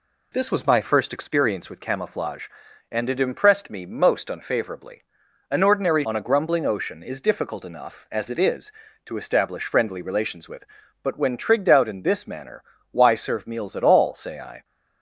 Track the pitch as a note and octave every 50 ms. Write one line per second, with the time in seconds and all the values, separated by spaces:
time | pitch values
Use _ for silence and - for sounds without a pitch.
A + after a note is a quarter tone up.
0 | _ _ _ _ _ _ - B3 B3+ - - C3+ - C#3+ B2+ A2+ - - D3 C#3
1 | - - - - - - - D3 C#3 A2+ G2 F2+ - - F#2 _ - - G#2+ F#2+
2 | F2+ - - F#2+ E2 D#2 C#2+ D2 - - - - - - - _ _ _ - A#2
3 | A#2+ A#2+ C3 B2 C3+ B2+ B2+ - - G3+ G3 - - - G#2+ F#2+ F2+ F2+ G#2+ C3+
4 | F3 F3+ A2+ - - - F#2 E2 - - C3+ A#2+ G#2+ - E2+ - - A1+ G#1 _
5 | _ _ _ _ _ _ _ _ _ _ C3+ D#3+ F#3+ G3+ G#3 G3 G3+ F3 D#3+ D#3
6 | C#3+ A2+ A2 A2 G2+ A#2 C3+ C#3+ D#3+ D#3+ E3+ E3+ D#3 B2 G#2+ G2 - - E2+ D#2+
7 | E2+ A2+ C3+ C3+ - G#3 G#3 - C#3+ A2 A2+ G2 F#2 F2+ E2+ D2+ C#2 D#2+ - -
8 | - _ - A2 G#2 - A#2+ C#3 F#3 F3 E2+ C2+ - - _ - - - _ _
9 | _ - A#2 G#2+ - - - A2 G2 F2 F2+ E2 - - - B2+ A2+ G2+ F#2 F2+
10 | E2+ F2+ F#2+ G#2 A2 - - F2 - - D2+ D2 - _ - - _ _ _ _
11 | _ C3+ - C#3+ D3 C3 B2 - - - A3+ A3 F#3 F#3 D3+ C#3 B2 A2 G2+ F#2+
12 | F2+ E3+ G3+ - - G#2+ F2+ D#2 C#2 B1+ A1+ A1+ _ _ _ _ _ _ - A#2
13 | B2 A#2+ A#2 A2 - - A#2+ G#2+ - A#2 A#2 A#2 G#2+ F#2+ - F#2+ A#2 C#3+ F#3 D#3
14 | G2 C#2+ - - - F2+ D#2 C#2+ C2 B1+ A#1+ A#1+ _ _ _ _ _ _ _ _